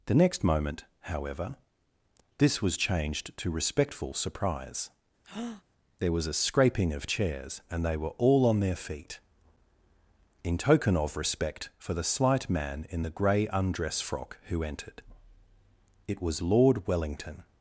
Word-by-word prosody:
The - - +2
next 180 +4 +5
moment, 75 -2 0 0.2
however, 70 -1 -6 0.8
this 145 -4 +5
was 95 -5 +1
changed 75 -6 -2
to 90 - -3
respectful 80 - 0
surprise. - - -3 1.1
There 90 -2 +1
was 85 -1 0
a 75 - -4
scraping 120 - +4
of 70 -1 -7
chairs - - -2
and 85 0 -3
they 80 -1 0
were 80 +1 -5
all 130 +2 +6
on 110 -3 +4
their 95 -3 0
feet - - -10 1.2
in 85 0 -1
token 130 - +5
of 75 -3 -2
respect - - -2
for - - -5
the 85 -1 -4
slight 130 +7 +3
man 75 -4 -3
in 85 -2 -4
the 80 0 -4
grey 100 +4 +2
undress 95 -2 -1
frock - - -6
who 85 -2 -3
entered. 75 -3 -9 1.1
It 100 -1 -5
was 85 -2 -2
Lord 125 +9 +5
Wellington. 80 -6 -4
90 Hz, 145 wpm, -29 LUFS, 80-110 Hz, 1.2 s, all